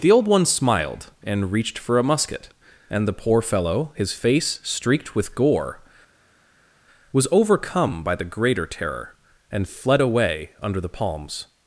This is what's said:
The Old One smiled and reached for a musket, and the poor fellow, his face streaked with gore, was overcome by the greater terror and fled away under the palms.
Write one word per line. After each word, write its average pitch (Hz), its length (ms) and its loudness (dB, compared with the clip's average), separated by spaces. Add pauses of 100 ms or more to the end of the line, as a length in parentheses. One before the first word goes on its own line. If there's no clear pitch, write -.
The 165 100 6
Old 226 140 6
One 202 220 4
smiled 82 640 0 (100)
and 101 300 -2
reached 110 260 -2
for 120 220 0
a 123 40 2
musket, - 460 -2 (400)
and 107 180 0
the 101 60 0
poor 113 260 2
fellow, 101 560 0
his - 180 -2
face - 500 0
streaked - 520 -2
with - 200 -2
gore, 104 480 0 (1300)
was 135 200 2
overcome 175 720 2
by 87 120 -2
the 87 100 -6
greater 107 420 -2
terror 65 500 -8 (340)
and 98 160 -2
fled 139 360 0
away 110 500 0 (100)
under 98 200 -4
the 87 80 -8
palms. 78 580 -8 (200)